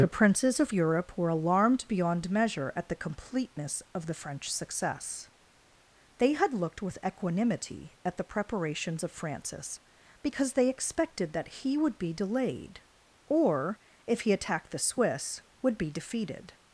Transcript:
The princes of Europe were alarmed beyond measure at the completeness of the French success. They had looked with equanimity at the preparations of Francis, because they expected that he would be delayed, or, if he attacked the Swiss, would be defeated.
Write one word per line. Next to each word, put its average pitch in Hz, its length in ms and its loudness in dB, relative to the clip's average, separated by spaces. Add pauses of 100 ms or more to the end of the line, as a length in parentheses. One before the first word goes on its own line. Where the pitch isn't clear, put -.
The 196 160 2
princes 220 420 6
of 285 140 2
Europe 165 460 2
were 175 100 0
alarmed 185 580 4
beyond 175 440 0
measure 202 440 0
at - 140 -4
the - 140 -4
completeness - 800 -6 (120)
of 165 120 -4
the 160 80 -4
French 147 360 -8
success. - 800 -6 (920)
They 262 120 4
had 302 220 2
looked 175 280 -2
with 185 240 -6
equanimity 185 1000 -2
at 180 100 -2
the - 80 -4
preparations 165 800 -4
of 165 80 -6
Francis, - 680 -10 (420)
because 277 320 -2
they 254 160 6
expected 262 640 -2
that 165 160 -4
he 269 260 -2
would 302 220 2
be 165 160 -2
delayed, 202 680 -2 (480)
or, 202 500 4 (280)
if 233 160 0
he 214 100 4
attacked 185 400 0
the 147 60 -4
Swiss, - 640 0 (200)
would 247 140 2
be 156 140 -2
defeated. 170 640 -6 (200)